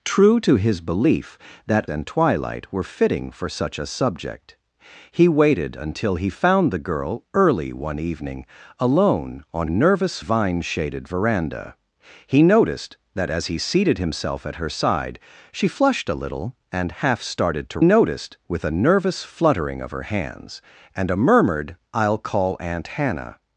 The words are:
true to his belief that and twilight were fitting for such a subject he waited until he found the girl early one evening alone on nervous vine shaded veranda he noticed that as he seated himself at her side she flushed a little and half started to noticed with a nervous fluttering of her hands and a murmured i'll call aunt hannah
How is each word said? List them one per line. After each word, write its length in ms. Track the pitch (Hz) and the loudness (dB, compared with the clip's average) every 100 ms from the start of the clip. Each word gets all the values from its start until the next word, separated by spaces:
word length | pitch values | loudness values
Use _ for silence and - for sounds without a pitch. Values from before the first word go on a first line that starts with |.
true 360 | - - 202 233 | 0 6 6 6
to 140 | 202 | 4
his 260 | 117 110 90 | 4 4 0
belief 560 | 82 87 151 87 - - - - - | -2 0 2 2 -2 -20 -20 -18 0
that 200 | 107 - | 0 0
and 160 | 78 76 | -6 -4
twilight 640 | - 160 90 60 60 - | 0 2 0 -4 -8 -6
were 120 | 95 | -6
fitting 460 | 85 - 220 85 64 | -6 -2 0 0 -6
for 200 | - 85 | -8 -8
such 280 | - 78 - | -4 -6 -6
a 80 | 73 | -10
subject 680 | - 131 85 64 55 - _ _ _ - - - | -2 -2 -2 -10 -12 -20 _ _ _ -20 -20 -10
he 160 | - 170 | 4 4
waited 480 | 147 147 104 69 64 | 6 4 2 -2 -4
until 400 | 78 - 107 87 | -8 -4 -2 0
he 140 | 95 | -2
found 420 | - 180 190 160 | 0 2 4 2
the 60 | 87 | 0
girl 460 | 71 76 69 113 _ | -4 -4 -4 -6 _
early 380 | 196 185 101 69 | 2 2 2 -4
one 280 | 64 73 76 | -6 -6 -4
evening 460 | 85 78 71 67 67 - - - | -4 -6 -8 -10 -14 -20 -20 -2
alone 640 | 127 151 202 98 65 64 - | 0 4 2 0 -4 -12 -8
on 160 | 82 80 | -4 0
nervous 520 | 90 160 196 190 - | 2 2 2 -2 -6
vine 420 | 76 113 101 87 | -2 0 2 -2
shaded 460 | 82 - 76 69 65 | -2 -4 -4 -6 -6
veranda 680 | 90 110 104 82 60 50 - _ _ - - _ | -2 0 0 -2 -6 -12 -18 _ _ -20 -20 _
he 140 | 135 | 6
noticed 560 | 170 220 160 73 - - _ | 8 6 4 -2 -10 -20 _
that 160 | 98 85 | -6 -2
as 160 | 82 - | -2 -4
he 120 | 82 | -6
seated 420 | - 175 190 92 | 0 2 2 0
himself 460 | 87 - 80 69 76 | -2 -2 -6 -6 -8
at 100 | 71 | -6
her 140 | 80 | -8
side 480 | - 139 85 65 64 - - - | -2 0 0 -4 -10 -20 -20 -18
she 160 | - 190 | -4 -4
flushed 420 | - 277 - - | 2 0 2 -4
a 40 | |
little 400 | 71 67 67 101 - _ | -6 -6 -6 -8 -12 _
and 200 | 92 90 | -4 -4
half 300 | - 147 117 | -2 -2 -2
started 480 | - - 90 76 69 | -4 -2 -2 -2 -6
to 100 | 82 | 2
noticed 560 | 165 214 92 67 - - _ | 4 6 2 -2 -10 -18 _
with 160 | 87 | -4
a 80 | 78 | -2
nervous 520 | 80 131 196 185 - | 0 2 2 0 -6
fluttering 580 | - - 160 98 71 67 | -14 0 2 2 -2 -6
of 100 | 64 | -8
her 120 | 67 | -8
hands 580 | 67 104 69 50 55 - _ - - | -4 -4 -4 -10 -18 -20 _ -20 -14
and 160 | - 90 | -4 -2
a 60 | 92 | 2
murmured 580 | 143 247 135 76 76 85 _ | 4 4 4 0 -6 -12 _
i'll 260 | 113 107 107 | 0 0 0
call 360 | - 104 92 90 | -2 0 0 -2
aunt 280 | 85 85 - | -4 -6 -6
hannah 480 | - 139 80 60 - _ | -4 -4 -4 -8 -16 _